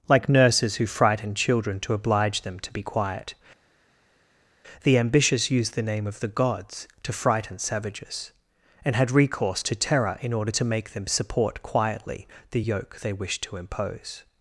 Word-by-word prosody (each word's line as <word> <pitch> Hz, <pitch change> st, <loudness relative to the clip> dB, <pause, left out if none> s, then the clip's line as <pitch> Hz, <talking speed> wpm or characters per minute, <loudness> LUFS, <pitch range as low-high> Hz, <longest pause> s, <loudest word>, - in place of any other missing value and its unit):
Like 135 Hz, -2 st, +6 dB
nurses 125 Hz, -5 st, +6 dB
who 115 Hz, -, 0 dB
frighten 105 Hz, 0 st, +2 dB
children 105 Hz, -3 st, +1 dB
to 95 Hz, +4 st, -2 dB
oblige 105 Hz, -1 st, +1 dB
them 95 Hz, -1 st, -10 dB
to 90 Hz, -, -8 dB
be 105 Hz, -, -7 dB
quiet, 100 Hz, -2 st, -4 dB, 1.5 s
the 135 Hz, -3 st, +7 dB
ambitious 125 Hz, +1 st, +4 dB
used 120 Hz, -3 st, +1 dB
the 115 Hz, -, -1 dB
name 105 Hz, -1 st, -3 dB
of 100 Hz, +4 st, -8 dB
the 115 Hz, -, -3 dB
gods 110 Hz, -3 st, -2 dB, 0.2 s
to -, -, -5 dB
frighten 110 Hz, -6 st, 0 dB
savages; -, -, -5 dB, 0.5 s
and -, -, +1 dB
had 130 Hz, -1 st, +3 dB
recourse 135 Hz, -9 st, +3 dB
to -, -, -1 dB
terror -, -, +1 dB
in 120 Hz, -, -4 dB
order 110 Hz, 0 st, -2 dB
to 125 Hz, -, +1 dB
make 110 Hz, -1 st, -2 dB
them 100 Hz, -, -9 dB
support -, -, -1 dB
quietly 110 Hz, 0 st, -3 dB, 0.2 s
the 120 Hz, -, -1 dB
yoke 110 Hz, -3 st, -4 dB
they 105 Hz, -, -4 dB
wished 95 Hz, -2 st, -4 dB
to 100 Hz, -, -7 dB
impose. 90 Hz, 0 st, -8 dB
110 Hz, 165 wpm, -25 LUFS, 100-120 Hz, 1.5 s, the